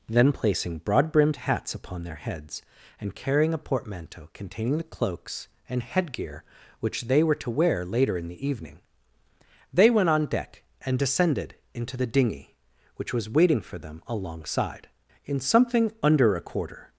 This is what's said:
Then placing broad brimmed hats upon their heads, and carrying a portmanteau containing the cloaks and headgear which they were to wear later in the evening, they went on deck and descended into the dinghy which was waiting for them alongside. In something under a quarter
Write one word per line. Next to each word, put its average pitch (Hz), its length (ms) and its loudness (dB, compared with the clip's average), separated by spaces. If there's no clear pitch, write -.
Then 123 240 6
placing 90 480 -2
broad 131 320 2
brimmed 151 260 4
hats - 380 -4
upon 90 280 -8
their 82 120 -8
heads, 78 460 -10
and 104 160 -6
carrying 151 380 0
a 160 40 -4
portmanteau 95 760 -6
containing 113 440 -4
the 165 60 -4
cloaks - 640 -6
and 123 120 -2
headgear 98 640 -6
which - 240 -4
they 131 200 2
were 156 120 2
to - 140 -8
wear 120 360 0
later 107 320 0
in 85 100 -4
the 87 200 -6
evening, 85 320 -6
they 190 160 6
went 208 200 4
on 156 160 4
deck - 380 -6
and 127 140 0
descended 139 540 0
into 120 220 -6
the 123 120 -2
dinghy 113 480 0
which - 180 -6
was 110 160 -2
waiting 147 320 4
for - 160 -10
them 80 300 -12
alongside. 90 840 -6
In 139 140 -2
something 233 540 2
under 135 320 6
a 87 60 -4
quarter - 460 -6